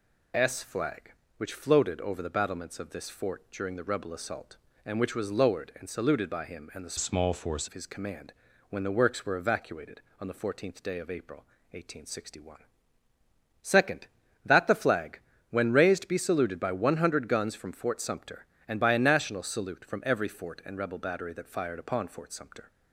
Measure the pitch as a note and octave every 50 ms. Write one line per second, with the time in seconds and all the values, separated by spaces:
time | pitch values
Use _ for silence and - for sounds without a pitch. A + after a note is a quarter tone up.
0 | _ _ _ _ _ _ - A#2 B2 B2+ - - - - - F#2+ D#2+ D2 - -
1 | _ - - _ _ _ _ _ A2+ - - - - C3+ D3+ D3 B2 F#2 D#2+ -
2 | - G2+ F#2+ F2 F2 F2 - G#2 G#2 F#2+ F#2 F2 F2 D#2 - - F2 D#2 - E2+
3 | - - - - G#2+ G2 F2 - _ _ - - G2 F#2 F#2 F2+ D#2+ F#2 G2+ F#2
4 | - E2+ E2 D#2+ - - E2 C#2 - _ - _ _ _ _ _ _ G#2+ G#2+ A2
5 | A#2+ - - A#2+ G#2 G2+ G2+ A2+ C3+ B2 F#2+ D#2+ C#2 - - - - - - -
6 | A2 C#3+ D#3 A#2 G2 E2 F2 E2 D#2 E2 F2+ D#2 D2+ D#2+ - F#2+ F2+ E2+ - -
7 | - - G2+ F2+ F2+ F2+ F2 - - E2+ D#2 D2 - - - F#2+ F2 - - -
8 | G2 G#2 F2+ D2 C#2+ - - _ _ _ _ _ _ _ - G2+ G2 G2 G2 A2
9 | B2+ A2+ - - - G2+ F#2+ F2+ F2 A2+ A2+ - - - E2+ D#2 D2+ - - -
10 | _ _ _ _ G2+ F#2+ F2 - - G2+ F2+ - - F#2+ - - _ G2+ F#2 F2
11 | E2 F#2 F2+ E2 - - C#2+ C#2+ _ _ _ _ _ _ - F#2 E2 - - D#2+
12 | D2 - - E2 - - - D#2 D2+ D#2 D2+ - - _ _ _ _ _ _ _
13 | _ _ _ _ _ _ _ _ _ _ _ _ _ - - G3 - - F2 D#2
14 | - _ _ _ _ _ _ _ _ - C#3 - - - G#3 - - C#3+ G#2 F2
15 | D#2 D2+ - - _ _ _ _ _ _ - A#2 A#2 A#2 A#2 C3+ E3 F#3+ G3 F3+
16 | - - F3+ F3+ - - F3+ D3+ B2+ G2+ F#2+ E2+ G2 F#2+ F#2 F#2 G#2 C3+ D#3+ D#3
17 | E3+ E3+ D3+ D3+ B2 G#2 B2 A2 G#2 A2 - - - F#2+ E2+ - - A#2+ A#2 -
18 | - - G2+ - - - - - - _ _ _ _ - A2+ G#2 A#2+ A#2 A#2 A#2
19 | B2 C#3 D3+ D3 - - A2 F#2 E2 - - A#2+ G2 F#2+ E2+ - - - - G2
20 | - C3+ B2+ G#2+ G#2+ G2 - - F#2 E2+ D#2+ - - - G2 F#2+ G2 F2+ F2+ E2
21 | - F#2 F2 E2+ F2 E2+ E2 - E2 - - G2+ F#2 F2 E2+ E2 - - B2+ A#2+
22 | G2 - - - D2 - - - - - - - - _ _ _ _ _